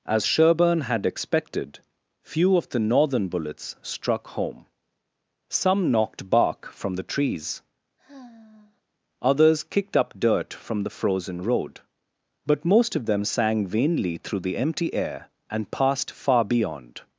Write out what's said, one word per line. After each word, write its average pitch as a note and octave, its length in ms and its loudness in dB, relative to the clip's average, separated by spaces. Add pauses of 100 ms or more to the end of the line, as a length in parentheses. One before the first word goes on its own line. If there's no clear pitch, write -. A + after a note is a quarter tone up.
As A2 200 0
Sherburne E3 600 2
had A2 220 -2
expected, F#2 760 -4 (420)
few F3+ 340 2
of E3 120 0
the B2 100 -2
Northern A#2+ 480 2
bullets D#2+ 560 -6
struck - 460 -4
home. D2+ 380 -6 (840)
Some F#3 420 0
knocked A2 400 0
bark A#2 400 0
from F#2+ 240 -4
the F2+ 80 -4
trees, A2 600 -4 (1600)
others D3+ 400 4
kicked - 340 -2
up B2+ 220 0
dirt G#2 340 2
from G#2+ 300 -6
the G2+ 140 -6
frozen F#2+ 460 -2
road, F#2+ 380 -2 (640)
but D3 220 0
most G#3 300 4
of B2 100 -2
them G#2 180 0
sang A2 420 0
vainly G#2+ 520 0
through - 220 -4
the F2 180 -2
empty D#3+ 340 -2
air D#2 380 -4 (200)
and A2 200 -4
passed C3+ 400 -2
far B2 340 2
beyond. D#2+ 560 -2 (200)